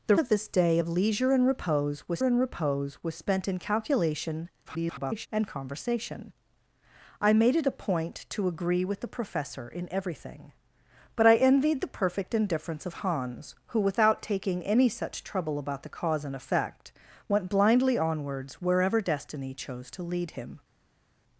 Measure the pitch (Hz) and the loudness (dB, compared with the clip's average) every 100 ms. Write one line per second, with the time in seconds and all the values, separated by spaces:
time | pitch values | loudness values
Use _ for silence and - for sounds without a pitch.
0 | - 208 262 208 - 185 170 165 165 170 | 4 4 4 0 2 2 4 4 2 0
1 | 214 208 254 262 254 269 175 147 147 147 | 0 2 2 4 2 0 0 0 0 -4
2 | - 202 262 240 254 - 151 139 139 - | -6 -2 2 2 0 0 -2 0 -4 -6
3 | 165 - - 190 196 185 - 214 226 262 | -8 -4 -2 0 0 -6 -2 -4 0 2
4 | 165 151 - 156 170 _ - 165 165 - | 2 0 -4 -6 -8 _ -10 -4 -4 -4
5 | 135 - - 214 220 139 131 143 - 240 | -6 -6 -4 -4 -2 -6 -8 -6 -4 -4
6 | - - - _ _ _ _ _ _ - | -4 -10 -12 _ _ _ _ _ _ -20
7 | - - 214 214 233 302 277 - - 170 | -20 0 4 6 6 4 0 -2 -2 0
8 | 165 - - - 185 160 175 180 185 196 | -2 -8 -8 -2 -2 0 0 0 0 -4
9 | 226 - 220 165 139 - 120 175 180 190 | -6 -6 -4 -4 -6 -10 -8 -8 -4 -4
10 | 185 160 - - 147 _ _ _ _ - | -4 -8 -12 -14 -18 _ _ _ _ -20
11 | - - 226 233 262 277 302 277 - - | -12 4 6 8 6 6 4 0 -4 -2
12 | 185 - 185 214 208 156 - 156 175 - | -2 -2 -2 -2 0 -2 -4 -6 -8 -4
13 | 190 151 127 131 - - _ 226 196 196 | -2 -2 -4 -8 -14 -20 _ 0 0 4
14 | 220 220 - 196 202 180 - 226 254 - | 4 2 -2 -2 -2 -2 2 4 4 2
15 | 165 - - 190 156 147 139 139 147 - | -8 -8 -6 -4 -2 -4 -4 -6 -8 -4
16 | 170 156 143 135 - 170 117 - - _ | 0 0 -2 -8 0 0 0 -10 -20 _
17 | - - - 208 185 196 202 247 262 233 | -20 -20 -2 -2 2 4 6 6 4 2
18 | 160 156 143 135 135 - 180 180 185 220 | 0 -2 -4 -6 -8 -4 0 2 2 2
19 | 190 147 - 143 135 131 - 127 127 - | 0 -2 -4 -8 -8 -8 -8 -10 -10 -10
20 | 175 175 175 - 127 143 _ _ _ _ | -4 -4 -4 -8 -10 -14 _ _ _ _
21 | _ _ _ | _ _ _